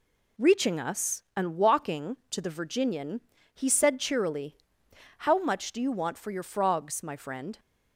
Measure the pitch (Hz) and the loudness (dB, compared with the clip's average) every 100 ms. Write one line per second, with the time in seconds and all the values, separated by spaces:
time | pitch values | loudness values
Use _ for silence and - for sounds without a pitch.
0 | _ _ _ - 277 403 208 160 127 208 | _ _ _ 2 4 6 2 0 -4 -4
1 | - - _ - 180 165 214 294 247 151 | -4 -6 _ -2 -2 4 6 6 2 -6
2 | 151 262 _ - 180 156 165 247 262 160 | -6 -10 _ -6 -6 -6 -6 -2 0 -2
3 | 143 226 _ _ _ _ 262 - 294 262 | -6 -8 _ _ _ _ 0 4 4 2
4 | - 262 180 147 147 _ _ _ _ - | -2 0 0 -2 -8 _ _ _ _ -20
5 | - _ - 370 330 196 - 226 262 214 | -20 _ 2 2 2 -2 -4 -4 -2 -2
6 | 165 - 208 190 180 208 190 170 147 - | -4 -4 -8 -8 -6 0 2 2 -2 -10
7 | 160 143 - 131 147 220 _ _ _ | -8 -10 -8 -8 -8 -12 _ _ _